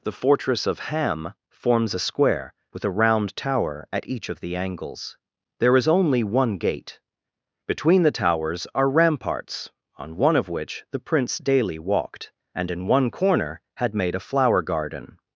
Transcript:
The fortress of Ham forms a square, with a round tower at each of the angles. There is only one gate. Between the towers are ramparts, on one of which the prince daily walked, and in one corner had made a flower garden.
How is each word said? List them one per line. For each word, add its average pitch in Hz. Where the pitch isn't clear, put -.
The 107
fortress 135
of 92
Ham 92
forms 117
a 92
square, 87
with -
a 107
round 107
tower 85
at 98
each 123
of 85
the 87
angles. 87
There 123
is 127
only 156
one 110
gate. 85
Between 180
the 156
towers 85
are 139
ramparts, 143
on 80
one 147
of 104
which 80
the 131
prince 135
daily 117
walked, 82
and 90
in 87
one 127
corner 107
had 117
made 92
a 95
flower 120
garden. 78